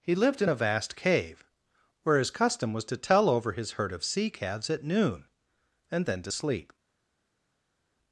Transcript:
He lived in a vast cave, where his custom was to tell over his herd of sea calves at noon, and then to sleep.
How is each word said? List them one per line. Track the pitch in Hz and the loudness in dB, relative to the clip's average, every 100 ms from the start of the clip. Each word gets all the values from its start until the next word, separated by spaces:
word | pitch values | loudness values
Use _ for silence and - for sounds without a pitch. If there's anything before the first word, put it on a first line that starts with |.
He | - | 0
lived | 175 254 277 | 2 2 4
in | 190 | 0
a | 123 | 2
vast | 110 107 - - | 2 2 -2 -2
cave, | 185 156 82 80 _ _ _ _ _ _ | 2 2 0 -14 _ _ _ _ _ _
where | 160 143 | 2 2
his | 123 | 2
custom | - 233 - 110 | 0 0 0 -4
was | 110 - | -4 -6
to | 123 | -8
tell | - 190 208 | 4 4 6
over | 120 113 | 2 0
his | 101 107 | -4 -6
herd | - 101 | -4 -4
of | 87 | -4
sea | - 196 214 | -4 -2 -4
calves | - 95 107 117 | -4 -6 -6 -4
at | 160 | -4
noon, | 143 196 175 80 - _ _ _ _ _ _ | -2 0 0 -2 -14 _ _ _ _ _ _
and | 170 180 | -4 -2
then | 92 | -4
to | 87 | -4
sleep. | - 151 107 - _ _ _ _ _ _ _ _ _ _ _ _ _ _ | -4 -2 -4 -6 _ _ _ _ _ _ _ _ _ _ _ _ _ _